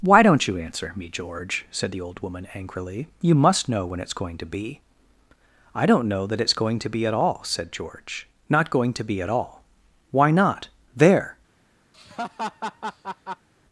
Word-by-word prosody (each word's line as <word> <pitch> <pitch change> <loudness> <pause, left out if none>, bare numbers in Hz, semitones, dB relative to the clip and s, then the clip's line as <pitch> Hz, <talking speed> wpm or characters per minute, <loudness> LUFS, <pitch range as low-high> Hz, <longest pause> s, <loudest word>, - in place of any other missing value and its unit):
'Why 200 +4 +10
don't 175 - +6
you 100 -3 -2
answer 80 0 -8
me, 90 -4 -11
George?' 85 0 -6
said - - -4
the 95 -1 -8
old 90 +1 -12
woman 90 -1 -10
angrily. 95 - -10
'You 170 -4 +5
must 160 +1 +5
know 100 -6 -1
when 90 0 -8
it's 90 - -6
going 85 -4 -9
to 90 - -10
be.' 100 +6 -9 0.9
'I - - +1
don't 115 - +5
know 95 -2 -2
that 110 +3 -3
it's 115 - +5
going 110 +1 -2
to 105 - -6
be 115 +1 -3
at 110 - 0
all,' 110 - 0
said - - -4
George. - - -10 0.2
'Not 155 +3 +3
going 125 0 +1
to 120 - -6
be 105 -4 -4
at 85 - -5
all! - - -4 0.5
Why 145 +3 +5
not? 195 +5 +2 0.3
There - - +5
105 Hz, 175 wpm, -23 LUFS, 90-130 Hz, 0.9 s, Why